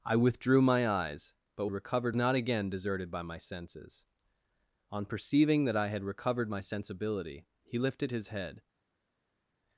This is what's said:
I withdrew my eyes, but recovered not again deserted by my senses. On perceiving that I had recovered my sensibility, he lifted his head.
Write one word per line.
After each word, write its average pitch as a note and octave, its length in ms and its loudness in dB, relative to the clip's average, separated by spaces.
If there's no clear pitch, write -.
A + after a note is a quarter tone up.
I A#2 120 2
withdrew B2 460 6
my B2 260 4
eyes, E2+ 460 -2
but G#2 160 -2
recovered A#2+ 460 -2
not B2 200 2
again A2+ 340 0
deserted F#2 400 -4
by E2+ 120 -6
my E2 160 -8
senses. - 680 -12
On G#2 160 -6
perceiving D3 580 2
that A2+ 120 0
I G#2 120 2
had G2+ 160 -4
recovered A#2 460 -2
my G2+ 100 -4
sensibility, G2 880 -6
he - 140 -6
lifted C3 340 -2
his A2+ 160 -4
head. G2 340 -8